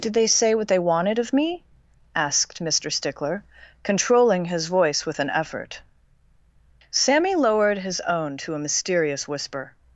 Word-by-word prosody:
"Did 225 0 -4
they 225 -1 +4
say 225 +1 +5
what 215 -1 -2
they 190 -2 +3
wanted 175 +6 0
of 240 - -3
me?" 320 +6 -1 0.5
asked - - +1
Mister 155 -2 0
Stickler, 155 +4 -4 0.4
controlling 205 -2 +3
his 170 -2 -3
voice 165 -4 +1
with 160 -2 -7
an 140 -1 -1
effort. 160 +3 -5 1.1
Sammy 315 +8 +3
lowered 215 - +2
his 190 -2 -5
own 155 -5 -3
to 160 +3 -8
a 150 0 -7
mysterious 150 -2 -1
whisper. 140 -2 -8
180 Hz, 150 wpm, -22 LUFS, 155-225 Hz, 1.1 s, say